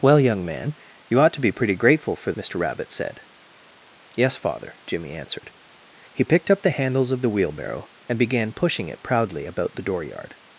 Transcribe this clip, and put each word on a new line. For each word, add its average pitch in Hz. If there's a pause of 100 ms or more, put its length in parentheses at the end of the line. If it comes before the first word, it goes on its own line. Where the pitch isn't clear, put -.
"Well, 143
young 113
man, 85 (340)
you 120
ought 160
to -
be 117
pretty 104
grateful 117
for," -
Mister 98
Rabbit 78
said. - (920)
"Yes, 123
Father!" -
Jimmy 82
answered. - (600)
He -
picked -
up 196
the 160
handles 131
of 123
the 123
wheelbarrow, 76 (200)
and 120
began 117
pushing 113
it -
proudly 101
about 85
the 95
dooryard. 73 (220)